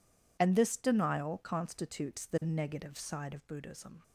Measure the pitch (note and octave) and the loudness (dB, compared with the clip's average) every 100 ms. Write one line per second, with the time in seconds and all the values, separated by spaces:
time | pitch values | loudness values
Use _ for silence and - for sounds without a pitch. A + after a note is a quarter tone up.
0 | _ _ _ _ F3+ F#3 A3+ - B3+ A3+ | _ _ _ _ 6 6 4 2 2 4
1 | D3+ D3 D3 F3+ - E3 E3+ - F3 - | 4 0 -2 -6 -4 -4 -4 -6 -8 -4
2 | D3 - - D#3+ D#3+ D#3+ D3 D3+ D3 C#3 | -6 -6 -2 -2 0 0 -2 -6 -10 -12
3 | - D3 C#3+ C#3+ _ D3+ C#3+ - F#3 E3 | -8 -6 -6 -10 _ -12 -10 -14 -16 -18
4 | _ | _